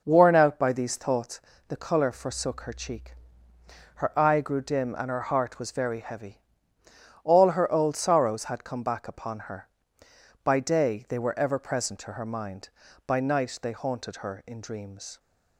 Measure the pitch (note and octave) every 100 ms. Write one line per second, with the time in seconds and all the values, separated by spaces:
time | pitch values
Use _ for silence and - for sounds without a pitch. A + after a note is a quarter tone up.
0 | - E3 F3 E3 D3+ - C3 B2+ B2 -
1 | - B2 A2+ - _ _ _ D#3 - E3
2 | C3+ - C3 - C3+ B2 - A2+ - -
3 | - - - - - _ - - - -
4 | C3+ - D3+ D3+ C#3+ C#3 C3 C#3 B2 G#2+
5 | C3 B2+ - C#3 A#2+ - A#2+ - B2 A2+
6 | - A2+ G#2 - _ _ _ _ - -
7 | - - - F3 F#3+ F3 F3 D#3+ D#3 D3
8 | - E3 A#2+ A2 - B2 - B2+ A#2+ A#2
9 | - - A2+ G#2+ - G2 - _ _ _
10 | - _ - _ - C3+ C3 E3 C3+ G#2+
11 | B2 B2 A#2 - C#3 C3+ - C3 - G2+
12 | - F#2 A2+ A2+ G#2 F#2+ - _ - -
13 | - B2+ C3+ C#3+ B2+ - A#2+ A2 C3+ A#2+
14 | - - G#2 G2 - A#2 G#2+ G#2+ G2+ G2
15 | - - _ _ _